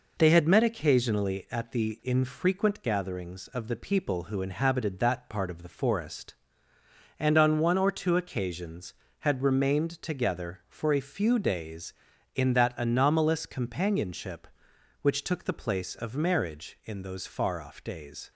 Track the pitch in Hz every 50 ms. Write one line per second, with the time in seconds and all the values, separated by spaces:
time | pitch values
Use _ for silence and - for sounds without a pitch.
0 | _ _ _ - 165 156 165 170 147 156 185 214 240 226 233 - 147 156 131 123
1 | 120 123 107 104 101 98 95 98 - _ 123 120 117 - - 120 110 110 110 _
2 | _ 131 123 127 131 127 - - - 185 190 - - 208 208 - - 120 104 101
3 | 92 95 92 90 87 87 90 95 - - - 127 110 110 120 - - - 202 190
4 | - - 95 87 82 85 107 95 95 95 92 - 135 135 127 131 107 101 92 92
5 | 120 120 127 - _ _ - 107 95 90 87 85 87 85 - - 139 123 107 90
6 | 78 76 - - - - - _ _ _ _ _ _ _ _ _ _ _ _ -
7 | - _ _ _ 156 151 156 156 156 156 156 151 156 170 180 190 190 196 190 -
8 | - 185 170 180 175 - - 110 95 92 87 87 87 80 80 87 90 - _ _
9 | _ _ _ _ - 147 139 127 131 139 131 135 139 135 143 147 160 165 165 -
10 | - - 151 131 120 98 90 85 87 87 87 - _ _ - - - 151 147 139
11 | 131 - - - 202 226 247 233 165 120 95 87 80 80 80 82 - - _ _
12 | _ _ _ _ _ _ _ - 131 131 120 123 120 123 - - 120 117 120 127
13 | 135 147 156 165 156 156 160 165 - - - 131 123 120 - 123 185 208 208 160
14 | 107 92 85 - - 95 85 - - - - _ _ _ _ _ _ _ _ _
15 | - 143 135 - - - 185 175 - - 160 - - - 101 95 92 - - -
16 | 120 107 113 143 160 180 185 147 95 82 78 76 - - - _ _ - 107 98
17 | 92 95 95 92 - - - - 117 98 90 85 76 73 - - _ 117 95 82
18 | 76 73 - - - - _